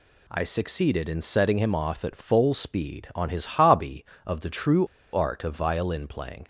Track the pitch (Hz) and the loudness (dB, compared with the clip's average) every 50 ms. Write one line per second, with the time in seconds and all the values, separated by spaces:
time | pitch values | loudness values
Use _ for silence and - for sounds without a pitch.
0 | _ _ _ _ _ _ - - 87 - - - 107 - - - 185 156 95 82 | _ _ _ _ _ _ -6 -4 -4 -2 -2 -4 -4 -4 -2 0 2 2 2 0
1 | 80 80 80 80 80 - - 107 98 95 104 104 110 110 98 80 78 78 80 - | -2 -2 -4 -4 -2 0 2 4 4 4 4 2 2 0 0 0 0 -2 -2 -2
2 | - - - - - - 117 113 123 143 139 - - - - 98 78 69 - - | -6 -8 -8 -8 -2 2 4 4 4 4 2 -2 -6 -4 -4 -4 -4 -4 -8 -12
3 | - - - - 87 80 87 82 - - - - 156 170 135 82 73 69 67 69 | -14 -10 -4 -4 -4 -2 -2 -4 -6 -4 2 4 6 6 6 6 4 -8 -10 -14
4 | _ - - - _ - 90 82 - 85 82 - - 147 151 180 185 - _ _ | _ -20 -20 -14 _ -6 -6 -4 -4 -8 -8 -2 0 2 2 2 2 0 _ _
5 | _ _ - 95 80 65 60 - - 82 76 80 80 82 82 85 90 90 85 76 | _ _ 0 0 0 0 -2 -4 -6 -6 -4 -2 -2 0 0 0 0 -2 -2 -4
6 | 73 71 - - 67 64 - - - | -6 -10 -10 -10 -10 -10 -12 -14 -16